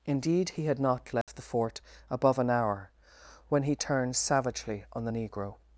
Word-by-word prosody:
Indeed, 165 +6 +2
he 160 - -5
had 145 -3 +1
not 130 -1 0
left 115 -1 -2
the - - -13
fort 115 -2 -2 0.3
above 130 +1 +4
an 125 -1 +3
hour 105 -6 +1 0.6
when 145 -1 +4
he 145 +1 +2
turned 130 -3 0
savagely 125 -7 +1
on 115 - -5
the 115 - -2
negro. 105 -3 -5
125 Hz, 175 wpm, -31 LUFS, 115-140 Hz, 0.6 s, above